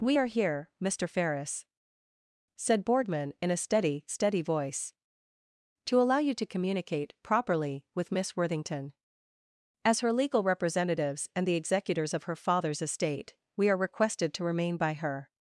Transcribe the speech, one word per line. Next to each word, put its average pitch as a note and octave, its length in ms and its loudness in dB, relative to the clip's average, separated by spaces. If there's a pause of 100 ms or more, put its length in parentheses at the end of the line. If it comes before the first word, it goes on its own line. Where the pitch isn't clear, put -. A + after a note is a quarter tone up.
"We C4 160 4
are C4 120 4
here, E3+ 520 0
Mister F#3 280 -2
Ferris," D3+ 580 -2 (880)
said A3 300 0
Boardman, F#3+ 560 0
in F3+ 100 0
a F3 60 0
steady E3 500 0
steady G3+ 340 0
voice, D3+ 520 -4 (960)
"to B3 120 4
allow B3+ 200 4
you C#4+ 160 0
to G#3+ 100 -4
communicate, F3+ 760 -2
properly, D3+ 720 0
with F3 180 -4
Miss - 220 -2
Worthington. D3+ 600 -4 (920)
As A3+ 160 4
her A#3 140 0
legal C4 280 2
representatives E3+ 920 0
and F3+ 100 0
the F3 100 2
executors E3 580 0
of E3 100 -4
her E3 120 -6
father's F3 460 0
estate, - 540 -4 (220)
we G3+ 120 4
are G3 60 4
requested F#3 580 0
to F3+ 100 -6
remain E3+ 340 0
by D#3 160 0
her. C#3+ 360 -6 (180)